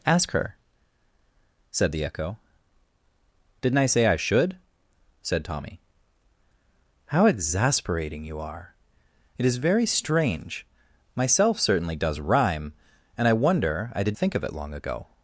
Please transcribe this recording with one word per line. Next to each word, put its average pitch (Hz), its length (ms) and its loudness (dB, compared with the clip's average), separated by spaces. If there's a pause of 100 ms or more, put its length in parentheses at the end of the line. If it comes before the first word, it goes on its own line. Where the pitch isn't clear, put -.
"Ask 170 260 2
her!" - 260 -2 (1120)
said 87 200 0
the 76 140 -4
Echo. 80 340 -6 (1200)
"Didn't 131 160 2
I 135 80 4
say 120 200 4
I 92 100 6
should?" 143 420 0 (640)
said 82 220 -4
Tommy. 76 360 -10 (1300)
"How 175 180 4
exasperating 85 960 0
you 78 160 -8
are! 78 360 -12 (600)
It 127 80 0
is 123 120 2
very 190 280 2
strange. 151 800 -2 (500)
Myself 190 440 2
certainly 85 360 0
does 78 240 -2
rhyme, 80 540 0 (440)
and 117 100 2
I 113 60 6
wonder 113 600 0
I 101 80 0
did 107 140 0
think 190 180 -2
of - 100 -2
it - 100 -6
long 73 200 -8
ago." 64 340 -8 (160)